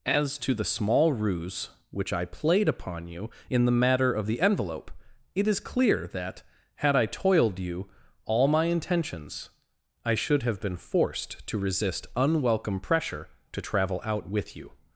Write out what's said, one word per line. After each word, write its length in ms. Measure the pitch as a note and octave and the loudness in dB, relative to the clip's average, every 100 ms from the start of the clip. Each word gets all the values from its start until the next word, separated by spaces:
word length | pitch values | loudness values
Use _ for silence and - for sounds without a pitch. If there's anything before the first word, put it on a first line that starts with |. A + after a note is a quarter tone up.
As 320 | - D3 C#3+ - | 0 0 0 -2
to 140 | - | -2
the 120 | A2+ | 0
small 480 | G2+ - G#2 B2+ E3 | 0 -2 2 4 4
ruse 560 | A#2+ G#2+ F2 E2+ - - _ _ | 2 0 0 -4 -8 -10 _ _
which 200 | G2+ F#2+ | -4 -2
I 140 | F2+ | -2
played 420 | F2+ - D#3 F#3+ F#3 | -4 -2 2 4 2
upon 400 | - - E2+ E2+ | -2 -6 -8 -8
you 220 | E2+ G#2 - - | -8 -10 -10 0
in 160 | B2 B2 | 2 4
the 60 | |
matter 420 | A#2+ B2+ C3 C3 | 4 4 4 2
of 120 | G#2+ G2+ | 2 0
the 140 | A#2 | 2
envelope, 520 | G3 F3+ F#2+ D#2+ - - - - _ F#3 | 2 2 0 -4 -8 -12 -14 -20 _ -2
it 100 | G#3 | 0
is 140 | G3 | -2
clear 480 | - B3 B3+ F#2+ E2+ | -2 2 2 2 -2
that, 340 | F#2 F2+ - - _ _ - | -6 -6 -10 -20 _ _ -2
had 180 | D3 | 2
I 120 | C3+ A2+ | 4 2
toiled 520 | - F#3+ F3+ A#2 F#2 | 0 4 4 4 0
you 320 | F2+ F2 F#2+ - - _ | -4 -4 -8 -14 -20 _
all 220 | - A2 C#3 | -2 2 4
my 200 | D#3 E3 | 4 2
intentions, 840 | E3+ - F3 D#3 D#2+ D2+ - - _ _ _ _ _ | 0 0 -2 -2 -8 -10 -14 -14 _ _ _ _ _
I 100 | A#2 | -2
should 280 | A2 - C#3+ | -2 2 0
have 180 | A#2+ G2+ | 0 -2
been 160 | G2+ F2+ | -4 -4
forced 720 | - F3+ E2+ - - - - | -2 0 0 -2 -10 -12 -6
to 100 | G#2+ | -2
resist 480 | G2 F#2+ G2+ - - | -2 0 -2 -4 -6
unwelcome 680 | - C#3 D#3+ B2 A2 - F#2+ | 0 2 2 2 0 0 -4
pressure 480 | - E3 - D2+ D#2+ - _ | 0 0 0 -10 -12 -18 _
to 80 | - | -10
travel 420 | - G2+ F#2+ F2+ | -2 0 0 -2
out 240 | A2 G#2+ F2+ | -2 -4 -2
with 260 | G#2 - | -4 -4
you." 180 | - - - _ | -12 -16 -20 _